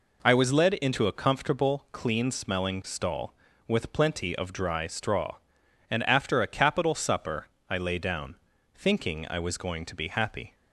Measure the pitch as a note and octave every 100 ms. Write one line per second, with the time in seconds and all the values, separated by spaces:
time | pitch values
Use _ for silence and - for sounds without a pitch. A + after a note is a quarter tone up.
0 | _ _ B2 B2 B2+ C#3+ F3+ D#3 C3+ B2
1 | G#2 - C#3 C3+ - C3+ C#3 C#3 _ -
2 | A#2+ A2 B2+ - - F#2+ F#2+ F#2+ - -
3 | F#2 C#2+ A#1+ _ _ _ - A2+ - -
4 | D3+ - F2+ - F#2 F#2+ F2+ E2 E2 -
5 | - G2 D#2 - _ _ _ _ _ A2+
6 | - C3+ - C#3 G2+ - C#3+ - E3 D3+
7 | - F#2 D#2+ D#2 - _ _ F#2 F2+ F2
8 | F2+ E2 C#2 - _ _ _ _ F#3+ G3+
9 | - D#2 D#2+ F2 F2 E2+ F2+ E2 E2 -
10 | D#2+ - A2 - - _ _